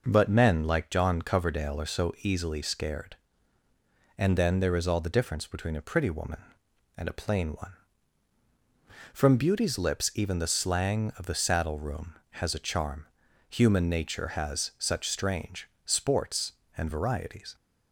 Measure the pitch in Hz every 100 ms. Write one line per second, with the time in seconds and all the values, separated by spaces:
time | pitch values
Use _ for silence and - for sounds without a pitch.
0 | 123 104 98 107 123 82 80 82 - 92
1 | 92 85 - 98 85 80 73 73 76 -
2 | 87 - 101 92 85 78 - - 78 73
3 | - - _ _ _ _ _ _ _ _
4 | _ - 98 87 87 92 92 87 85 85
5 | 82 117 - 78 - - 85 78 - 170
6 | 127 78 - - - _ _ _ _ -
7 | 85 - - 101 80 76 98 - _ _
8 | _ _ _ _ _ _ _ _ _ -
9 | - - 135 123 147 208 214 120 85 -
10 | - - 101 87 82 - 92 90 95 107
11 | 107 - - 85 - 85 80 76 76 73
12 | 80 - _ - 85 - - - 76 69
13 | - _ _ _ _ - 120 98 85 82
14 | 78 - 78 - 76 69 - _ - 82
15 | - - 98 90 - 95 - _ - -
16 | - 135 - - - _ _ - 80 78
17 | 110 110 87 - - - _ _ _